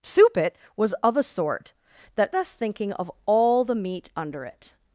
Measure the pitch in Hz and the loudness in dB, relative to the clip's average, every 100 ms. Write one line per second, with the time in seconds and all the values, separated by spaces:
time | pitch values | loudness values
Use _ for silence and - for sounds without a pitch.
0 | - - 453 196 165 _ - - 214 - | 2 6 6 6 -2 _ -20 -4 -2 2
1 | 226 247 - - 151 120 - _ _ _ | 2 2 -2 -2 -4 -4 -10 _ _ _
2 | - - 202 370 359 - 220 208 202 - | -10 -2 0 0 -4 -6 -8 -6 -8 -6
3 | 175 - - 220 233 247 247 233 185 180 | -10 -8 0 2 4 2 0 -4 -4 -8
4 | - - 156 135 123 _ - _ _ | -10 -10 -8 -10 -14 _ -20 _ _